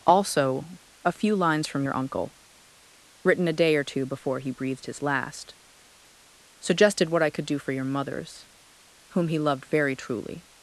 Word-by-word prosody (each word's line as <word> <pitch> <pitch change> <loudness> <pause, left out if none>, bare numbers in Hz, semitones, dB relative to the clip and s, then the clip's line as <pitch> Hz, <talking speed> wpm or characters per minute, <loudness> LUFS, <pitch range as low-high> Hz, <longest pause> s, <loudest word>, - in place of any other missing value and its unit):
"Also, 150 -7 +4 0.4
a 175 - +3
few 215 +5 +1
lines 160 -5 +2
from 140 -1 -3
your 135 0 -1
uncle, 130 +1 -3 0.9
written 185 -1 +4
a 165 - +2
day 160 -1 +5
or 145 - +2
two 135 0 -3
before 135 0 -4
he 135 - -6
breathed 130 0 -6
his - - -10
last, 140 -2 -2 1.1
suggested 185 -2 +5
what 170 -1 +3
I 155 - +4
could 150 - -6
do 145 -1 -1
for 140 - -5
your 130 0 -3
mothers, 140 +1 -5 0.6
whom 175 -3 +1
he 160 0 0
loved 145 -3 0
very 145 -3 +2
truly. 130 - -8
145 Hz, 170 wpm, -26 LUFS, 135-170 Hz, 1.1 s, day